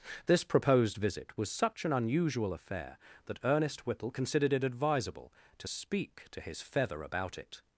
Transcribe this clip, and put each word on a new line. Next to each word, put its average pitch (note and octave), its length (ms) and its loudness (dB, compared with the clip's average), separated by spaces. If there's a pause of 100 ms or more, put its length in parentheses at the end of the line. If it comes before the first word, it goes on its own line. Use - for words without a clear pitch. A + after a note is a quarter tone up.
(240)
This E3+ 180 6
proposed B2+ 540 4
visit G2 400 -4
was G#2 140 -2
such - 340 0
an D#3+ 80 2
unusual B2 600 2
affair D2+ 440 -8 (280)
that - 180 -8
Ernest D3 420 0
Whipple A#2 260 -4
considered C#3 420 2
it C3 100 2
advisable B2 680 -2 (260)
to - 100 -10
speak - 680 -6
to - 100 -10
his - 200 -10
feather F2+ 420 -4
about F2 340 -4
it. - 240 -16 (160)